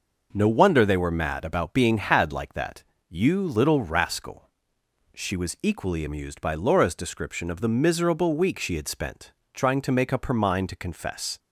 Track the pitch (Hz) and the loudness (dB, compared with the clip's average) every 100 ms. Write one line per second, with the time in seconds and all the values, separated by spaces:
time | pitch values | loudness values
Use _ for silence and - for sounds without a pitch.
0 | _ _ _ 98 107 113 196 143 104 92 | _ _ _ 2 2 6 6 6 6 4
1 | 87 82 76 69 82 87 82 135 117 110 | 2 0 -2 -4 -4 -4 -2 2 2 2
2 | - 147 80 69 69 78 64 - _ _ | 2 2 2 -2 -8 -8 -8 -10 _ _
3 | _ 82 120 190 185 107 143 147 90 85 | _ 0 2 2 0 2 4 2 2 0
4 | 82 - - - _ _ _ _ _ _ | 0 -4 -12 -16 _ _ _ _ _ _
5 | _ - - 90 87 - 202 208 95 82 | _ -12 -6 -4 -4 -2 -4 -2 -4 -4
6 | 73 73 71 - 82 80 104 185 107 - | -4 -8 -10 -6 -6 -2 2 4 2 0
7 | 85 - 76 - 87 87 113 117 160 165 | -10 -8 -10 -6 -6 -4 0 2 2 2
8 | 170 165 175 151 185 110 - 82 73 - | 0 0 0 0 -2 -2 -4 -4 -6 -8
9 | 73 - - _ _ - 131 135 135 127 | -8 -10 -20 _ _ -2 0 0 0 0
10 | 131 131 - 120 101 92 92 - 90 80 | 0 -2 -2 0 2 0 -2 -6 -10 -8
11 | - - - - _ | -10 -8 -10 -10 _